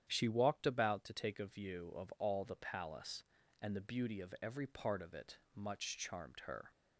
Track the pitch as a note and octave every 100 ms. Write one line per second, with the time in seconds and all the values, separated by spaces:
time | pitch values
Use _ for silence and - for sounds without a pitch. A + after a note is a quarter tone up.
0 | _ - A#2+ A2+ C3 D3+ D3 A#2+ A2 G2+
1 | - G#2+ A2 G2+ G2 - G2 F2 E2+ -
2 | F#2+ - G#2 G2 G2 F#2 - F#2 E2 C#2
3 | - - - _ _ _ G#2+ G2 G2 B2
4 | B2 G2+ F2+ - A2 C3 C#3 - A2+ G2
5 | E2+ D#2 - - _ - G2+ G2+ - -
6 | - F2+ C#2+ C2 - A1+ - _ _